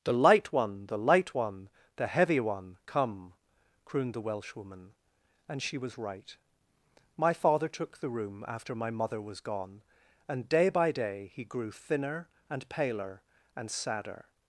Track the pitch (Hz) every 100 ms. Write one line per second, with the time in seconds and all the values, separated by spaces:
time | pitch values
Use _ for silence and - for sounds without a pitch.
0 | - 123 151 214 - 143 110 101 101 107
1 | 117 185 185 135 110 95 95 _ _ -
2 | 117 - 175 147 110 98 92 90 - 147
3 | 127 98 90 - _ _ _ _ - 147
4 | 127 117 110 107 - - 98 92 92 _
5 | _ _ _ _ - 143 - 143 123 120
6 | 107 95 - - _ _ _ _ _ _
7 | _ - 160 160 170 151 156 - - -
8 | 143 117 104 101 120 113 - 117 113 113
9 | 110 110 104 98 - 101 95 101 _ _
10 | _ _ - 135 120 160 185 175 165 139
11 | 107 98 98 - 107 127 113 - - 147
12 | 139 160 175 _ _ 139 - - 135 107
13 | 98 95 _ _ _ - 113 - - 107
14 | 101 92 - _